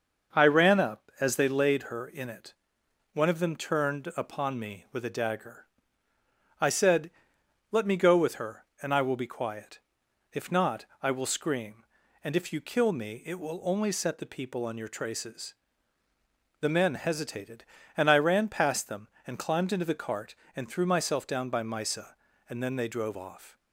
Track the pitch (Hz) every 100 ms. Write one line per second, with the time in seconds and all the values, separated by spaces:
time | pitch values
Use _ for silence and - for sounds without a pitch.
0 | _ _ _ - 147 151 175 202 131 107
1 | _ - 135 120 139 135 143 139 - 120
2 | 131 156 127 104 - _ _ _ _ _
3 | _ 151 160 165 175 156 - 156 143 143
4 | 143 - 131 - 139 127 107 98 _ 127
5 | 117 107 113 110 117 113 _ _ _ _
6 | _ _ _ _ _ _ 147 - 196 165
7 | 160 _ _ _ _ _ _ 220 202 190
8 | 185 175 147 - 110 110 _ _ 143 139
9 | 131 127 120 - 120 107 - - _ _
10 | _ _ _ 147 - 180 175 113 - _
11 | 135 131 131 - 165 131 107 110 _ _
12 | _ _ 160 165 175 156 - 240 226 151
13 | 104 113 - 180 151 175 175 196 214 185
14 | 170 - - - 127 127 117 113 110 -
15 | 120 110 117 113 - _ _ _ _ _
16 | _ _ _ _ _ _ 151 165 185 123
17 | 165 151 147 104 101 117 - - - -
18 | 151 147 156 190 220 - 151 123 - 104
19 | 104 _ - 123 - 160 185 196 165 151
20 | - 104 110 - _ - 123 - 180 180
21 | - 143 - 135 127 120 113 113 107 -
22 | - _ _ _ _ 120 127 131 117 117
23 | 110 98 92 - - _ _